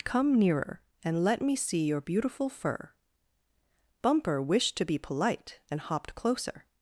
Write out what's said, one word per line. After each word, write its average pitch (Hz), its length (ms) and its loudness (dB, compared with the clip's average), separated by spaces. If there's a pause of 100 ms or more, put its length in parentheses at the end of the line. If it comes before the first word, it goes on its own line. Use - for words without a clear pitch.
"Come 269 340 2
nearer 180 440 2 (220)
and 165 200 0
let 214 180 2
me 277 140 0
see 165 300 -2
your 147 160 0
beautiful 226 480 -2
fur." - 440 -6 (1080)
Bumper 233 380 2
wished 160 380 0
to 165 80 0
be 151 120 -2
polite - 640 -4 (100)
and 147 100 -4
hopped - 340 -6
closer. - 520 -4 (160)